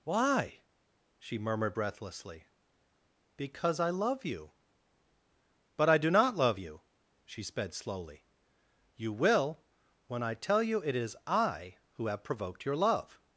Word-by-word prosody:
"Why?" 255 +3 +1 0.6
she 115 - -7
murmured 110 -2 -2
breathlessly. 100 -6 -7 0.9
"Because 155 +4 -2
I 170 0 +3
love 235 +9 -1
you." 75 -1 -7 1.2
"But 155 +1 +4
I 160 - +9
do 155 +1 +2
not 220 +5 +6
love 120 - +3
you," 80 -5 -12 0.4
she - - -11
sped - - -5
slowly. 85 -7 -9 0.7
"You 110 -1 -5
will, 160 - +3 0.5
when 120 -1 -5
I 115 -1 -1
tell 200 - +2
you 220 -2 0
it 140 -4 -1
is 115 -3 -3
I 90 +3 0
who 115 -2 -5
have 105 0 -4
provoked 105 -10 -6
your 140 +1 0
love." 205 +8 +1
125 Hz, 140 wpm, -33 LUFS, -, 1.2 s, I